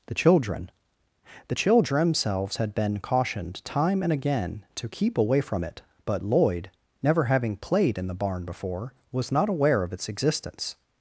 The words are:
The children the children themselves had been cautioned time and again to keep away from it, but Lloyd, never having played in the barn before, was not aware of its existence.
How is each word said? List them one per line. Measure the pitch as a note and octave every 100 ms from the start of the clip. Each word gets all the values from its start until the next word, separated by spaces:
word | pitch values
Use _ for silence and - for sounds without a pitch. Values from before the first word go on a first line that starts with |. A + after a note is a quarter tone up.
| -
The |
children | G#2+ E3+ F3+ G#2+ - F2+ _ _ _ _ _ - - -
the |
children | - F3+ A#3 D#3+ C#3 E3+
themselves | D#3 - F#2+ G2 -
had | A2
been | G#2+ G#2 G2+
cautioned | - B2+ B2+ G#2 E2+ F#2
time | - C#3+ E3+ G3
and | F3
again | D3 C#3 C3+ F2 F2 - -
to | A2+
keep | - G#3+ A3+
away | G#2+ C#3
from | - G2
it, | E2 - _ _
but | - G2
Lloyd, | G2 C#3 C3+ F2 - _ _ _
never | C3+ E3
having | B2 C3 A#2+ G2+
played | - F#3+ E3 F2+
in | F#2
the |
barn | F2+ G2+ F2+
before, | E2+ E2 F#2+ F2+ B2 _ _
was | B2+ A#2+
not | C#3 G#3+
aware | F3 C#3+ A#2+
of | F2+
its | G2 -
existence. | G#2 C#3+ - - - - - _ _